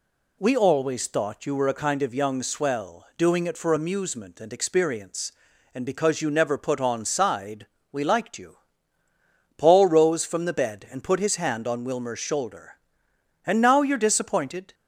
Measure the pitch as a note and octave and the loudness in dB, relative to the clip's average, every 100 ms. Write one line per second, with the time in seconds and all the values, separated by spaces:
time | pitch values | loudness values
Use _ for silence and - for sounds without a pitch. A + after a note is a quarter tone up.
0 | _ _ _ _ G3 C4 G3+ C#3+ C3 B2 | _ _ _ _ 0 4 4 4 0 -4
1 | - C3+ G#2 A2 - C#3 C3+ C3+ D3 C#3+ | -4 -2 -4 -6 -6 0 0 0 -2 0
2 | C3+ B2 C#3 C3 B2 - D3 A#2+ F#2 F2 | -2 -2 -2 -2 -6 -4 -2 -2 -6 -16
3 | _ - E3+ F3 F3 E3 E3+ D3+ E3 G3 | _ 0 0 2 -2 -4 0 0 0 -4
4 | F#3 - F#2+ - A2 A#2+ - F#3 E3+ A2+ | -6 -8 -12 -16 -14 -8 -2 0 0 -4
5 | F#2 - - _ _ _ _ C3 B2 C3 | -10 -12 -12 _ _ _ _ -8 -8 0
6 | D#3+ D3 D#3 D3+ D#3 C3+ - C#3 B2+ A#2 | 0 0 -2 2 2 0 -2 0 0 -2
7 | G#2 - F#3+ A2+ G2+ G#2+ - _ _ C#3 | -4 0 0 0 -8 -14 -18 _ _ -6
8 | D3 A3+ - - F2 _ _ _ _ _ | 0 0 -2 -18 -18 _ _ _ _ _
9 | _ _ _ _ _ - D3+ F#3 F#3+ D#3+ | _ _ _ _ _ 2 6 8 8 6
10 | D#3+ D#3+ - E3 F3 D3+ A#2+ G#2 - C3 | 6 2 -4 -4 -4 -2 -4 -6 -14 -12
11 | - F#3 G3+ E3+ D#3+ A2+ A#2 A#2+ B2 B2+ | -2 0 0 -2 -2 -4 -4 -4 -4 -6
12 | A#2+ A2 - D3 A#2 F#2+ - - _ _ | -6 -8 -4 -4 -4 -12 -20 -20 _ _
13 | _ _ _ _ - G#3+ A#3+ C#4 C#4 C#4 | _ _ _ _ -2 2 6 4 2 0
14 | G#3+ - A3 F#3+ C3+ F3+ F#3+ _ | 2 0 0 -2 -2 -10 -14 _